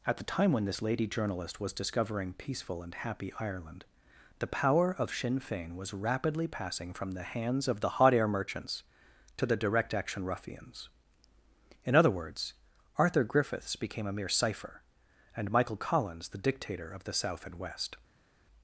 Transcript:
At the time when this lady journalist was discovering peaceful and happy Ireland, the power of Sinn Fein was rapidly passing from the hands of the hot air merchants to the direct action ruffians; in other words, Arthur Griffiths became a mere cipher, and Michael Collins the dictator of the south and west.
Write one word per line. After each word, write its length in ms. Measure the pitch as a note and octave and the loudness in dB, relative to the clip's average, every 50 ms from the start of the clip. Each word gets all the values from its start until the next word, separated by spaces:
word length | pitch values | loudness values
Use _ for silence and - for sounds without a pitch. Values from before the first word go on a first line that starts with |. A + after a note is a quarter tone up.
| _ | _
At 120 | - B2+ | 0 -2
the 60 | - - | 0 -2
time 280 | - - - G3 G3 | -2 2 4 4 6
when 140 | D3 A2+ G2+ | 6 4 2
this 160 | G2 F#2 - | 0 0 0
lady 240 | A2+ G#2+ A#2 A#2 A2+ | 0 0 2 2 0
journalist 540 | G#2+ - A#2+ G#2+ G#2 F#2 F2 F2 E2+ - - | 0 0 0 0 0 0 -2 -4 -6 -6 -4
was 140 | G#2 F#2 - | -4 -4 -2
discovering 600 | - G2 - - B2 A2 G#2+ G#2+ G2+ F#2+ F#2 F2 | -2 -4 0 0 0 0 0 0 -4 -4 -4 -6
peaceful 480 | - - - B2+ - - - F2+ E2+ | -8 -6 -6 -6 -6 -4 -6 -6 -6
and 120 | F2 F2 F2 | -6 -8 -8
happy 380 | - - A#2+ G#2 - G2 F#2+ - - | -6 -6 -6 -6 -4 -6 -8 -6 -4
Ireland, 460 | A2 G#2 F#2+ F#2 E2 D#2 D#2+ F#2+ - _ _ _ _ - - - - - - _ | -4 -4 -4 -6 -8 -12 -14 -14 -16 _ _ _ _ -20 -20 -20 -20 -20 -6 _
the 80 | - | -6
power 480 | - - - - C3+ C#3 E3 F3+ F3+ F3+ | -4 -2 2 4 6 6 6 4 2 2
of 160 | - B2 A2 - | 0 -2 -2 0
Sinn 260 | - - A#2+ B2+ C3+ | -2 -2 0 0 -2
Fein 360 | - - A2+ F2+ E2 E2 E2+ | -2 -4 -4 -4 -4 -6 -8
was 180 | F2+ F#2+ - - | -8 -8 -6 -6
rapidly 540 | F#2+ G2+ A2+ B2+ C3+ - D#3+ D3 D#3+ E3 | -2 0 0 0 2 0 -2 0 0 -4
passing 440 | D#3+ - - F#2+ F2+ - - F2 F2+ | -4 -4 -6 -6 -6 -6 -6 -8 -8
from 200 | F#2+ - G2 F#2+ | -6 -6 -4 -4
the 120 | F#2 F#2 F2 | -4 -6 -6
hands 440 | - - A#2+ A2+ A#2+ B2+ C3+ C#3 | -6 -4 -2 0 0 0 0 0
of 140 | C3 A2+ G2 | 0 0 0
the 140 | - F#2+ - | 0 -2 4
hot 180 | - C3 C3 B2+ | 8 8 8 8
air 140 | A#2 A2 | 8 4
merchants 540 | G#2+ G2+ G2 G2 - - - - - - - - - _ _ - - - - - - - | 4 2 0 -2 -2 -6 -8 -6 -8 -10 -10 -10 -16 _ _ -20 -20 -20 -20 -20 -16 -4
to 80 | - C#3+ | -2 2
the 100 | A#2 A#2 | 2 2
direct 380 | G#2 A2+ G2+ G#2+ A2+ A2+ - - | 2 2 4 4 2 2 2 -2
action 320 | G2+ - - - G2+ F#2 | -2 -2 -2 -6 -4 -2
ruffians; 640 | F#2 F2+ - - - - - - B2+ - - - - _ _ _ _ _ _ - - _ - _ _ _ _ _ _ - _ _ | -4 -4 -4 -6 -12 -12 -12 -14 -16 -14 -14 -14 -14 _ _ _ _ _ _ -20 -20 _ -20 _ _ _ _ _ _ -20 _ _
in 100 | B2+ B2 | 6 8
other 160 | D#3 E3 C#3 | 8 8 8
words, 460 | F#2+ F2+ D#2+ E2 - - - - - _ _ _ _ _ _ _ _ | 4 2 -6 -8 -8 -8 -10 -10 -10 _ _ _ _ _ _ _ _
Arthur 260 | - D#3+ F3 - D3+ A#2 | 2 2 4 6 4 2
Griffiths 520 | - - D3 C#3 - - - - - - | 6 4 2 2 2 -4 -8 -6 -8 -6
became 320 | - A2 G#2 - A#2 G#2+ | -6 -6 -6 -4 -4 -4
a 60 | G2+ G2 | -4 -4
mere 160 | G#2 G2 F2+ | -4 -2 0
cipher, 520 | - - A#2+ A2+ G2+ - - - - - _ _ _ _ _ _ _ _ _ _ - | 2 2 2 2 0 -4 -10 -14 -14 -16 _ _ _ _ _ _ _ _ _ _ -6
and 140 | - G#2+ G2 | -4 -2 4
Michael 260 | G#2+ A#2+ B2 - A2 | 4 4 4 4 -2
Collins 520 | G2+ - - F3 D#3 A2+ F#2 E2 E2 - - | -6 -2 2 2 2 2 0 -6 -10 -12 -10
the 100 | - G2 | -10 0
dictator 520 | F#2+ C3+ C3 - - - G2 E2+ E2+ E2 | 0 0 0 0 -6 -6 -6 -6 -6 -8
of 120 | F#2+ F#2+ - | -10 -8 -8
the 100 | G2+ G2 | -4 -2
south 320 | - - G2 F2 E2+ - | -2 -2 -2 -4 -6 -8
and 80 | F2 F2 | -12 -10
west. 440 | F2 F#2 E2 - - - - - - - _ _ _ _ _ _ _ _ _ - - | -8 -8 -8 -6 -8 -8 -8 -10 -16 -20 _ _ _ _ _ _ _ _ _ -20 -20